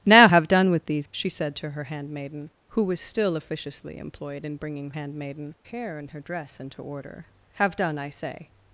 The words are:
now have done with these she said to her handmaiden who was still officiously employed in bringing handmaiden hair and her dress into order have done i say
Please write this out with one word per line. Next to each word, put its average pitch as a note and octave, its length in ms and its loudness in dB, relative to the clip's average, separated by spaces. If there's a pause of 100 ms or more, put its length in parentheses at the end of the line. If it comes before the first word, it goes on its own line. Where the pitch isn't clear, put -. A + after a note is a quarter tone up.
now A3+ 220 12
have E3+ 220 8
done F#3+ 220 6
with E3 160 2
these D3+ 240 -4
she - 200 -6
said D3 260 -4
to D3+ 140 -8
her C#3+ 160 -8
handmaiden D3 640 -10 (200)
who A3+ 140 0
was F3+ 160 -2
still F#3+ 380 0
officiously D3+ 600 -10
employed C#3+ 460 -10
in D3 140 -8
bringing C#3+ 340 -8
handmaiden D3 720 -10
hair A3 380 -10
and D3 100 -14
her D3+ 100 -14
dress D#3 400 -10
into C3+ 220 -12
order C#3 460 -12 (260)
have G3+ 220 0
done D#3 240 -2
i C#3+ 100 -8
say - 400 -10 (240)